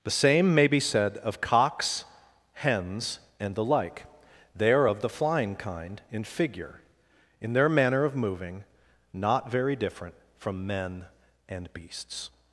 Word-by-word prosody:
The - - -5
same 160 +5 +5
may 145 -1 +8
be 145 0 +3
said 135 -8 +1
of - - -6
cocks, - - +2 0.5
hens, 100 +6 -2 0.2
and 100 -1 -6
the 110 - -1
like; - - -1 0.5
they - - +4
are - - +6
of 105 0 +1
the 125 - -1
flying 145 -6 -1
kind 85 +3 -10
in 110 0 -6
figure; 160 +9 -5 0.6
in 110 +1 -6
their 135 +4 +5
manner 135 -2 +4
of 150 -2 -1
moving 95 -5 -5 0.5
not 105 +7 -1
very 125 +3 0
different 90 -8 -7 0.2
from 95 -3 -7
men 95 -2 -6 0.4
and 90 -3 -11
beasts. 85 -6 -10
110 Hz, 150 wpm, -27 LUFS, 95-140 Hz, 0.6 s, may